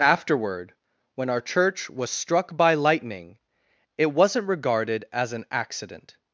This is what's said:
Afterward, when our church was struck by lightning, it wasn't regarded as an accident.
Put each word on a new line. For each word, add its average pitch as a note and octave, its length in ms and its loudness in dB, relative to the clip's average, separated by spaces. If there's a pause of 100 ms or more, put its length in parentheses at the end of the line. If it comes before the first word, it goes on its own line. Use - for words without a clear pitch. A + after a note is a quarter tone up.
Afterward, A#2 720 0 (400)
when C3 160 -4
our B2 120 0
church F#3 460 0
was B2+ 220 -6
struck E3+ 480 -2
by E3 180 4
lightning, A#2 640 -2 (640)
it D3+ 160 2
wasn't G3 340 4
regarded A2+ 640 0
as A#2+ 220 -4
an A2+ 180 -8
accident. G#2 640 -8 (180)